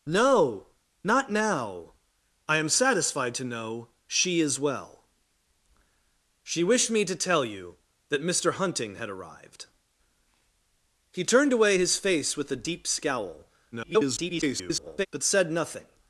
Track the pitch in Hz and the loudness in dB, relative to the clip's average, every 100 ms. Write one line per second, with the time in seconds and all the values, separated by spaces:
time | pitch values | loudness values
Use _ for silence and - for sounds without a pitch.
0 | - 185 262 247 139 98 - _ _ _ | 0 4 6 6 4 0 -14 _ _ _
1 | 185 254 269 208 214 160 110 90 82 _ | 2 2 2 0 0 0 -4 -8 -14 _
2 | _ _ _ _ - 156 156 - 262 208 | _ _ _ _ 0 0 2 2 4 2
3 | - 147 123 120 127 117 113 117 117 _ | 0 -2 -4 -4 -6 -6 -8 -10 -12 _
4 | _ - 185 170 151 123 143 117 82 - | _ 0 2 2 2 0 -2 -4 -10 -20
5 | _ _ _ _ _ _ _ _ _ _ | _ _ _ _ _ _ _ _ _ _
6 | _ _ _ _ - 160 175 240 - 226 | _ _ _ _ -8 -2 2 2 4 0
7 | 185 185 185 170 123 101 87 - _ _ | 0 -2 2 2 2 -6 -14 -18 _ _
8 | _ 147 165 170 170 151 185 147 110 98 | _ -2 0 0 0 0 -4 -2 -8 -8
9 | 113 92 87 73 - - - _ _ _ | -10 -10 -14 -18 -20 -20 -20 _ _ _
10 | _ _ _ _ _ _ _ _ _ _ | _ _ _ _ _ _ _ _ _ _
11 | _ - 175 240 294 240 214 190 175 - | _ -6 2 4 4 4 4 4 2 0
12 | 196 165 127 - 143 127 156 170 - - | 0 0 0 -4 -4 -6 -6 -6 -4 -4
13 | 151 127 95 78 - _ _ 117 113 170 | -2 -4 -4 -12 -20 _ _ -12 0 2
14 | 139 - 175 165 151 117 92 - - - | 2 -2 -4 -2 -2 -4 -6 -6 -6 -6
15 | 190 147 - 202 175 165 151 98 - _ | -6 -2 0 2 2 -2 -4 -8 -16 _